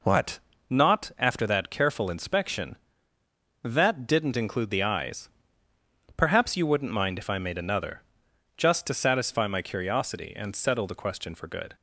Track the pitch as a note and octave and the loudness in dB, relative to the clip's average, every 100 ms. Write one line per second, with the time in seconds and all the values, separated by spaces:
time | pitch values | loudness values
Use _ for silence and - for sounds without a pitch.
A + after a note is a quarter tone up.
0 | - A#2 - - _ _ _ B2+ D#3 G#3 | 4 4 2 -10 _ _ _ 4 4 4
1 | - - B2+ - G#2+ G2 F2+ - D3 - | -2 -2 -2 0 0 0 0 0 0 2
2 | F#2+ E2+ - G3 F#3 - C#2+ - _ _ | -2 -2 0 -2 0 -6 -8 -10 _ _
3 | _ _ _ _ _ _ A#2 B2+ G3 E3 | _ _ _ _ _ _ -2 2 2 2
4 | A#2 D#3 D3+ A#2+ A2 B2+ A2 G2 G2+ F#2+ | 2 2 2 0 0 -2 0 0 0 0
5 | B1+ - - _ _ _ _ _ _ _ | -4 -10 -16 _ _ _ _ _ _ _
6 | _ - D#3 D3 - F3+ D#3 D3 C3+ G#2+ | _ 0 4 4 2 0 2 2 2 0
7 | F#2+ F#2 - G2 F2+ E2+ F2 G2+ D#2+ D#2 | 0 -2 -4 -2 -2 -4 -2 -2 -2 -10
8 | _ _ _ _ _ - D#3+ E3+ - C3 | _ _ _ _ _ 2 2 2 -2 0
9 | C3+ C3 A#2 - G#2 F#2+ - G2 F#2 A#2+ | 2 2 0 0 0 -2 -4 -4 -2 -2
10 | - - - - G#2 - - A#2+ F#2+ - | -2 -8 -10 -8 -8 -2 0 0 -2 -4
11 | G2+ - F2 E2 - F2 E2 - | -6 -6 -10 -10 -10 -10 -10 -14